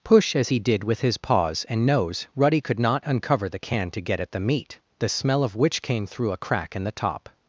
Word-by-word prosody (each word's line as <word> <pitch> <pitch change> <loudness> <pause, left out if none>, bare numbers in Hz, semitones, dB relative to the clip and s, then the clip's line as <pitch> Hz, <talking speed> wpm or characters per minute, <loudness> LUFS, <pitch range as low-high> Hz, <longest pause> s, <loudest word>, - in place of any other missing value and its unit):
Push 220 -7 +6
as 130 -4 +2
he 130 -3 +1
did 105 -1 +1
with 115 +3 -1
his 120 -7 +2
paws - - +1
and 115 +1 +1
nose, 125 -12 +1
Ruddy 145 +3 +4
could 115 - -3
not 120 +4 +2
uncover 115 -7 0
the 95 - -9
can 100 -6 -3
to - - -7
get - - -2
at - - -6
the 95 - -4
meat, 130 +7 -2 0.2
the - - 0
smell 135 +1 +1
of 110 -5 -3
which 155 +7 +2
came 115 -7 -2
through 110 +1 -3
a 90 - -5
crack - - -3
in 95 - -4
the 105 - -3
top. - - -5
120 Hz, 250 wpm, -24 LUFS, 105-140 Hz, 0.2 s, Push